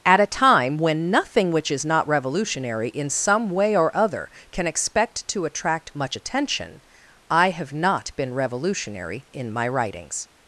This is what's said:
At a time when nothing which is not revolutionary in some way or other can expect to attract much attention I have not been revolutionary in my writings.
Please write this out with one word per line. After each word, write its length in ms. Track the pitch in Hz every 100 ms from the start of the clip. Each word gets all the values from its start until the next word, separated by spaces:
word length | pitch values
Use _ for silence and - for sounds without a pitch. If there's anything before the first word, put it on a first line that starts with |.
At 160 | 180 190
a 60 |
time 520 | 208 - 269 196 127 151
when 340 | 160 156 170
nothing 400 | 240 381 233 185
which 180 | 160 -
is 160 | 139
not 220 | 151 160 143
revolutionary 840 | 147 131 165 220 143 127 113 120
in 180 | 143 143
some 440 | - - 208 220
way 260 | 180 214 202
or 180 | 160
other 360 | 175 214 120 73 - -
can 160 | -
expect 640 | 170 - - 208 233 - -
to 160 | 214
attract 500 | 156 - 170 160 -
much 220 | 143 135
attention 680 | 104 - 262 285 - 85 - _ _ - _ _
I 220 | 160 185
have 220 | 170 139
not 400 | 147 175 156 -
been 180 | - 131
revolutionary 920 | 127 131 123 170 202 - 101 85 110 -
in 200 | 147 120
my 140 | 113 120
writings. 600 | 131 110 87 76 - - _